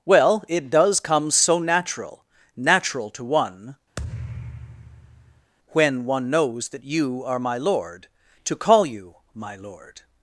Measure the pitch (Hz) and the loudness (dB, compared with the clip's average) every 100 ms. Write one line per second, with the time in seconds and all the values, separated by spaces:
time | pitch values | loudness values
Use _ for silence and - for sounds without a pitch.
0 | - 185 139 214 - 170 135 156 190 190 | 6 6 8 2 0 -4 2 4 4 2
1 | - 156 151 - - 170 165 175 175 - | 0 0 2 2 4 2 2 -2 -2 -10
2 | 95 - _ _ _ - 135 185 - 135 | -10 -14 _ _ _ -4 2 2 0 -6
3 | 107 - 123 151 110 92 113 135 _ - | -10 -10 -2 0 0 -8 -20 -20 _ -10
4 | - - - - - - - - - - | -10 -10 -10 -12 -12 -14 -18 -20 -20 -20
5 | - - _ _ _ _ _ 160 151 127 | -20 -20 _ _ _ _ _ 2 2 2
6 | 123 135 127 156 139 117 - 135 139 160 | -2 -2 0 0 0 -2 -10 -12 -6 -2
7 | 139 123 127 127 123 120 165 165 85 87 | -2 -4 -6 -4 -4 -2 -2 -2 -4 -16
8 | - _ _ _ - 160 196 220 170 107 | -20 _ _ _ -8 -4 4 6 4 -6
9 | 90 _ _ 110 104 101 101 87 - - | -14 _ _ -14 -14 -12 -16 -16 -20 -20
10 | _ _ | _ _